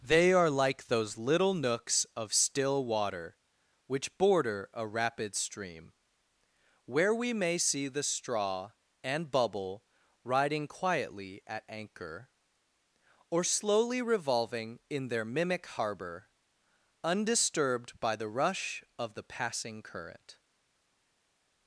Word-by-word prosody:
They 165 +7 +7
are 175 -3 +7
like 135 -2 +1
those 110 -1 -1
little 170 +11 +3
nooks 125 -9 +2
of 110 -3 -7
still 140 -1 +4
water 105 -7 -3 0.5
which 135 +1 -4
border 165 - +3
a 115 -1 -6
rapid 115 -2 -3
stream, 85 -6 -5 0.9
where 205 +5 +3
we 240 +1 -1
may 175 -5 +1
see 140 -4 +2
the 145 +2 -4
straw 100 -5 -2 0.3
and 150 +3 -3
bubble 105 -6 -1 0.4
riding 145 +4 +1
quietly 105 - -3
at 110 0 -8
anchor, 110 -1 -13 1.0
or 170 +1 +2
slowly 220 +7 +3
revolving 120 - -1
in 140 -3 -4
their 115 -3 -2
mimic 170 +9 -1
harbor, 90 -5 -6 0.8
undisturbed 165 - +2
by 110 -2 0
the 110 -1 -7
rush 145 - -1
of 115 -3 -6
the - - -11
passing 115 -2 -5
current. - - -14
130 Hz, 115 wpm, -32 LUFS, 110-170 Hz, 1.0 s, They